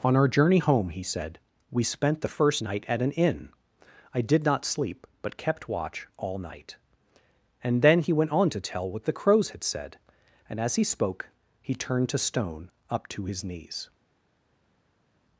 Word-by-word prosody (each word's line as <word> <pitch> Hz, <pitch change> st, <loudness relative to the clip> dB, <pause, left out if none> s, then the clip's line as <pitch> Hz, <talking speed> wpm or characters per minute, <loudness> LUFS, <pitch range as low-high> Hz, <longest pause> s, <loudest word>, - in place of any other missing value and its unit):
"On 130 Hz, 0 st, +5 dB
our 135 Hz, +1 st, +7 dB
journey 145 Hz, +8 st, +6 dB
home," 140 Hz, -, +4 dB
he 95 Hz, +2 st, -8 dB
said, 90 Hz, -, -5 dB, 0.3 s
"we 120 Hz, -1 st, +1 dB
spent 150 Hz, +6 st, 0 dB
the -, -, -3 dB
first 145 Hz, -4 st, +3 dB
night 105 Hz, -2 st, -4 dB
at 120 Hz, 0 st, -1 dB
an 130 Hz, +3 st, +1 dB
inn. 170 Hz, -1 st, 0 dB, 0.6 s
I 125 Hz, -, 0 dB
did 150 Hz, +7 st, +3 dB
not 145 Hz, -3 st, +2 dB
sleep -, -, -3 dB, 0.2 s
but -, -, -7 dB
kept -, -, -4 dB
watch -, -, -5 dB
all 95 Hz, 0 st, -5 dB
night." 80 Hz, -5 st, -12 dB, 0.9 s
And 120 Hz, 0 st, +2 dB
then 155 Hz, +5 st, +8 dB
he 170 Hz, +1 st, 0 dB
went 155 Hz, -1 st, +2 dB
on 185 Hz, +2 st, +4 dB
to 105 Hz, -, -5 dB
tell 95 Hz, 0 st, -5 dB
what 110 Hz, +3 st, -9 dB
the 155 Hz, -, 0 dB
crows 205 Hz, 0 st, +5 dB
had -, -, -12 dB
said, -, -, -4 dB, 0.5 s
and 110 Hz, -, -6 dB
as 115 Hz, +2 st, 0 dB
he 220 Hz, -, +4 dB
spoke 100 Hz, -, -2 dB, 0.3 s
he 130 Hz, -, -3 dB
turned 125 Hz, 0 st, -1 dB
to 140 Hz, -, 0 dB
stone 85 Hz, -11 st, -2 dB, 0.2 s
up -, -, -4 dB
to 100 Hz, -, -8 dB
his 95 Hz, -1 st, -5 dB
knees. 90 Hz, -4 st, -9 dB
125 Hz, 185 wpm, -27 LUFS, 100-150 Hz, 0.9 s, then